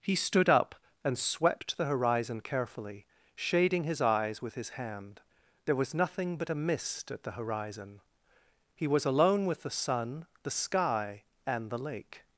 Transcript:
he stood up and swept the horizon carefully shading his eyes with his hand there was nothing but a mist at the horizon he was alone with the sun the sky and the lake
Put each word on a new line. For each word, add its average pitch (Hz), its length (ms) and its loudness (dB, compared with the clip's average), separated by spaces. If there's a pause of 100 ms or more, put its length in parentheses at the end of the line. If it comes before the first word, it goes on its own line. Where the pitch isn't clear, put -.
he 196 140 0
stood - 340 4
up - 260 6 (280)
and 131 140 0
swept - 600 0
the 170 80 -2
horizon 120 560 0
carefully 107 680 -6 (280)
shading 180 480 2
his 147 180 -2
eyes 107 400 2
with 117 140 -8
his 117 160 -8
hand 101 500 -10 (440)
there 151 100 4
was 131 180 0
nothing 180 440 -2
but 160 120 -4
a 160 60 -2
mist 151 560 -4
at - 140 -8
the 110 80 -6
horizon 107 680 -6 (720)
he 156 120 -2
was 143 180 4
alone 175 400 6
with 175 180 -2
the 139 80 -6
sun 127 540 -4 (180)
the 143 80 -6
sky 110 720 0 (220)
and 117 240 -2
the 117 100 -4
lake 127 440 -10 (160)